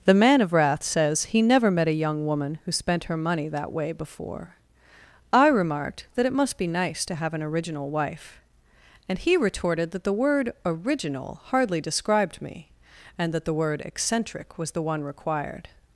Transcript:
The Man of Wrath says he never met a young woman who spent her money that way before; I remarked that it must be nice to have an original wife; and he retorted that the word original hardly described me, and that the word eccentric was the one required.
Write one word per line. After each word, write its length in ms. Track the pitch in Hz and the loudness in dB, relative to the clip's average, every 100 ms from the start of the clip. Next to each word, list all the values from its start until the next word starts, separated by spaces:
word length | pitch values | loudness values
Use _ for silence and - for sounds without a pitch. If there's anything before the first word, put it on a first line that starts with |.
The 80 | - | 6
Man 260 | 196 233 277 | 6 8 6
of 100 | 190 | 6
Wrath 300 | 165 147 151 | 4 4 2
says 440 | - 165 151 156 | -2 0 2 0
he 180 | - 220 | 0 2
never 260 | 226 262 226 | 4 4 4
met 180 | 170 160 | 2 2
a 60 | |
young 320 | 156 156 151 | 0 -2 -2
woman 320 | 151 147 143 156 | -2 -2 -2 -6
who 60 | - | -6
spent 320 | 165 - 175 | -6 -2 -2
her 140 | - 165 | -2 -4
money 300 | 160 170 151 | -2 -2 -4
that 220 | 147 147 | -6 -6
way 200 | 160 151 | -4 -6
before; 640 | 160 - - - - 175 _ _ _ _ - - _ _ | -6 -12 -10 -10 -10 -12 _ _ _ _ -20 -20 _ _
I 140 | 247 | 4
remarked 640 | 294 247 170 147 139 - - | 6 4 2 -2 -6 -10 -10
that 100 | - | -2
it 80 | 254 | 0
must 240 | 262 277 - | 2 0 0
be 80 | |
nice 400 | 175 170 175 160 | -4 -2 -2 -4
to 80 | - | -6
have 220 | 160 160 | -4 -4
an 80 | 160 | -4
original 480 | 156 165 170 151 139 | -4 -4 -4 -8 -4
wife; 500 | 151 147 160 - - _ _ _ _ _ _ - | -2 -4 -6 -18 -20 _ _ _ _ _ _ -6
and 120 | 185 | -2
he 180 | - 359 | 2 2
retorted 540 | 208 - 175 165 165 | 2 0 -2 0 -2
that 120 | 185 | -4
the 140 | 202 202 | -2 0
word 360 | 277 285 233 - | 2 2 -2 -4
original 760 | 180 165 208 294 160 135 - - | -4 -4 -2 -2 -4 -6 -8 -14
hardly 380 | - 262 247 170 | -2 0 2 -2
described 600 | 156 - - 214 185 - | -2 -4 2 2 2 -4
me, 260 | 147 170 - _ _ - - | -12 -12 -18 _ _ -20 -18
and 160 | - 170 | -4 -2
that 140 | 160 | -2
the 80 | - | -2
word 300 | 156 160 151 | 0 0 -2
eccentric 720 | - - - 233 - - - - | -6 -6 -2 -2 -2 -10 -14 -8
was 140 | 160 | -6
the 100 | 175 | -4
one 220 | 156 156 | -4 -4
required. 680 | 143 143 - 156 143 - - _ _ | -6 -8 -4 -4 -4 -10 -16 _ _